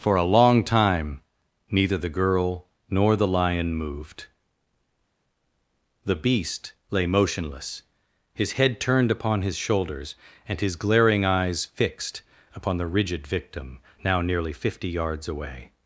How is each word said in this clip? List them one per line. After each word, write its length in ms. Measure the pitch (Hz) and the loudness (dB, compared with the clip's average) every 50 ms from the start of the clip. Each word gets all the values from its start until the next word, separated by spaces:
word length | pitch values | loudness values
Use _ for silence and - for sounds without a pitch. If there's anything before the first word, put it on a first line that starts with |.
For 140 | - 107 98 | 4 4 4
a 180 | 92 87 90 98 | 4 4 6 6
long 300 | 113 120 123 123 117 104 | 8 8 8 6 4 2
time 580 | - 117 110 107 101 90 82 76 76 71 71 _ _ _ _ _ _ _ _ _ _ | 2 2 4 4 4 2 0 -2 -6 -10 -12 _ _ _ _ _ _ _ _ _ _
neither 260 | 101 98 98 90 98 | 0 2 2 2 0
the 140 | 85 80 85 | -2 -4 -4
girl 560 | 76 90 92 95 95 92 90 90 90 87 - _ _ _ _ _ | -2 0 0 2 2 0 0 -2 -4 -8 -12 _ _ _ _ _
nor 260 | 95 95 101 107 110 | 0 2 4 4 4
the 120 | 98 104 | 2 2
lion 480 | 92 92 90 90 87 87 87 87 85 82 | 0 2 0 0 0 0 -2 -2 -4 -4
moved. 500 | 80 80 76 71 73 73 - - - - _ _ _ _ _ _ _ _ _ _ _ _ _ _ _ _ _ _ _ _ _ _ _ _ _ _ _ _ _ _ _ _ _ _ _ _ | -4 -6 -6 -8 -10 -12 -16 -18 -20 -20 _ _ _ _ _ _ _ _ _ _ _ _ _ _ _ _ _ _ _ _ _ _ _ _ _ _ _ _ _ _ _ _ _ _ _ _
The 160 | 101 95 80 | -4 -4 0
beast 520 | - 127 131 107 87 - - - - - _ _ _ _ | 0 0 0 0 -2 -4 -8 -10 -12 -18 _ _ _ _
lay 160 | 101 95 90 | -2 0 0
motionless, 760 | 85 92 101 101 87 - - 82 73 67 71 - - - - _ _ _ _ _ _ _ _ _ _ _ | 4 4 4 4 4 0 -6 -6 -8 -8 -10 -12 -14 -14 -16 _ _ _ _ _ _ _ _ _ _ _
his 180 | - 104 - - - | -4 -4 -4 0 0
head 220 | 131 135 117 - | 0 0 0 -2
turned 320 | - 127 131 131 123 110 | -2 0 2 2 2 2
upon 300 | 110 - - 110 107 101 | 0 -2 0 -2 0 0
his 140 | 92 98 85 | 0 -2 -4
shoulders 600 | - - - 110 98 92 87 76 69 67 - - _ - - - _ _ - | -6 -2 0 0 0 0 -2 -6 -10 -10 -14 -16 _ -20 -20 -20 _ _ -8
and 100 | 104 - | -4 -2
his 160 | 104 98 87 | -2 -4 -2
glaring 500 | 80 - 101 110 117 117 113 107 101 98 | -2 0 2 4 6 6 6 4 4 2
eyes 420 | 95 95 92 92 90 87 85 - | 2 2 2 0 -2 -2 -4 -8
fixed 560 | - _ - 120 95 - - - - - - _ _ _ _ _ _ | -10 _ -2 -2 -2 -2 -8 -12 -12 -12 -14 _ _ _ _ _ _
upon 260 | _ - - 101 92 87 | _ -8 -6 -4 -4 -2
the 80 | 87 | -4
rigid 420 | 82 87 104 101 87 87 80 73 - | -2 -2 -2 -2 -2 -4 -8 -6 -6
victim, 500 | 95 90 - _ - - 69 65 64 - _ - _ _ - | -6 -6 -6 _ -14 -14 -12 -12 -16 -18 _ -20 _ _ -2
now 180 | 95 92 90 | -2 0 0
nearly 320 | 87 90 90 87 82 82 78 | 0 0 -2 -2 -4 -6 -8
fifty 340 | - - 113 - - - 92 | -4 -6 -6 -4 -4 -8 -6
yards 400 | 85 85 82 80 78 76 76 - | -4 -4 -4 -4 -6 -6 -8 -8
away. 440 | 78 73 73 69 65 64 - - _ _ _ | -8 -8 -10 -12 -12 -16 -18 -20 _ _ _